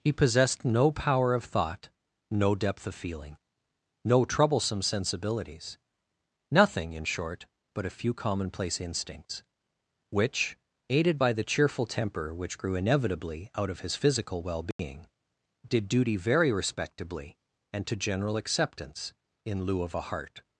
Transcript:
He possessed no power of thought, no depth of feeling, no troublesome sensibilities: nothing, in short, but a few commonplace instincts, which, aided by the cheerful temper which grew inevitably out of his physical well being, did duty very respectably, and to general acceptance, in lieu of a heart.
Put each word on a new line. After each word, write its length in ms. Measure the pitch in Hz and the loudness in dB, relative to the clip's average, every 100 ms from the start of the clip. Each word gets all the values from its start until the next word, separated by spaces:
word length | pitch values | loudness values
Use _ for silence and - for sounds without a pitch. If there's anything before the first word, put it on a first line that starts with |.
He 80 | 151 | 0
possessed 540 | 143 139 120 131 - | 4 6 6 4 2
no 240 | 135 113 147 | 2 6 4
power 440 | 147 - 131 123 | 4 0 2 2
of 80 | 123 | 0
thought, 460 | - 110 80 - - _ _ _ _ | 0 0 0 -4 -14 _ _ _ _
no 240 | 104 101 | 2 4
depth 320 | 101 98 - 101 | 4 0 -2 -8
of 80 | |
feeling, 420 | - 90 80 73 73 _ _ _ _ _ _ | -8 -8 -8 -10 -16 _ _ _ _ _ _
no 220 | 107 123 | 4 4
troublesome 580 | 117 - 151 139 - 101 | 4 4 4 4 0 -2
sensibilities: 960 | - 104 92 90 104 113 90 80 - - _ _ _ _ _ _ _ | -2 -2 -2 -4 -2 -4 -6 -12 -16 -16 _ _ _ _ _ _ _
nothing, 440 | 156 202 - 82 | 4 6 2 -6
in 100 | 80 | -6
short, 420 | 80 - 82 87 - _ _ | -6 -4 -6 -8 -16 _ _
but 120 | - 92 | -6 -6
a 100 | - | -2
few 180 | 120 | -4
commonplace 680 | 120 113 98 95 - 90 - | -2 0 0 -2 -4 -4 -4
instincts, 640 | 87 87 - 78 - - _ _ _ _ _ _ _ | -6 -8 -8 -14 -14 -14 _ _ _ _ _ _ _
which, 460 | 101 123 - - - _ _ _ | 0 0 0 -4 -6 _ _ _
aided 320 | 135 170 151 | 2 2 2
by 140 | 127 | 2
the 120 | 110 | 2
cheerful 420 | 107 - 147 - 113 | -2 2 2 2 -4
temper 460 | - 110 87 78 | -2 -2 -4 -6
which 260 | 82 87 - | -6 -8 -4
grew 180 | 95 92 | -2 0
inevitably 760 | 101 143 117 85 82 78 98 - | 2 2 0 -4 -6 -8 -8 -6
out 140 | 98 | -4
of 100 | 87 | -6
his 160 | 90 | -8
physical 480 | - 147 127 - 90 | 0 2 2 -4 -6
well 200 | 87 82 | -4 -6
being, 460 | 82 - 76 69 - _ _ _ _ _ - | -6 -6 -8 -10 -18 _ _ _ _ _ -2
did 220 | 117 101 | -2 2
duty 300 | 123 120 101 | 2 2 0
very 340 | 92 143 156 | 2 4 4
respectably, 840 | 101 - - 80 - 85 85 71 - _ _ _ | 2 -2 -6 -8 -8 -8 -8 -10 -18 _ _ _
and 160 | 101 98 | -8 -4
to 80 | 104 | -4
general 400 | 104 95 104 107 | -2 -2 0 -2
acceptance, 800 | - - 156 - 69 - - _ _ _ 110 | -2 -2 -2 -4 -14 -12 -14 _ _ _ -6
in 180 | 98 | -2
lieu 180 | 95 95 | 0 0
of 120 | 87 | 0
a 80 | - | -4
heart. 400 | - 85 71 - _ | -6 -8 -8 -18 _